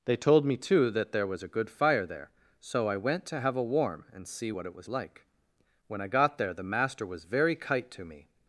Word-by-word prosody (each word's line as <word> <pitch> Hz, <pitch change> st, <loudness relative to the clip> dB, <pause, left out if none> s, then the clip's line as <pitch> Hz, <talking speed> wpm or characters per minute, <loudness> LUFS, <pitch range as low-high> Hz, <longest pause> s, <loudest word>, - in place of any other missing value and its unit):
They 120 Hz, -, +2 dB
told 150 Hz, +2 st, +6 dB
me, 135 Hz, -3 st, +1 dB
too, 135 Hz, -8 st, +4 dB
that 110 Hz, 0 st, -2 dB
there 100 Hz, -, 0 dB
was 95 Hz, -3 st, -7 dB
a -, -, -9 dB
good 110 Hz, -1 st, -3 dB
fire -, -, +3 dB
there, -, -, -12 dB, 0.3 s
so 120 Hz, -4 st, -2 dB
I 100 Hz, -1 st, -1 dB
went 150 Hz, -, -2 dB
to 160 Hz, -3 st, -6 dB
have 135 Hz, 0 st, 0 dB
a 125 Hz, -, 0 dB
warm 145 Hz, +5 st, -1 dB
and 95 Hz, -2 st, -15 dB
see 115 Hz, -2 st, -6 dB
what 95 Hz, -4 st, -7 dB
it 90 Hz, -, -12 dB
was 90 Hz, 0 st, -17 dB
like. -, -, -7 dB, 0.6 s
When 105 Hz, -2 st, -8 dB
I 100 Hz, -, -6 dB
got 145 Hz, +6 st, +4 dB
there -, -, -2 dB
the 95 Hz, -, -11 dB
master 130 Hz, +8 st, -1 dB
was 90 Hz, -3 st, -11 dB
very 150 Hz, -, +2 dB
kite 125 Hz, -4 st, -3 dB
to 95 Hz, -, -13 dB
me. 75 Hz, -3 st, -18 dB
120 Hz, 245 wpm, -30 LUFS, 95-140 Hz, 0.6 s, told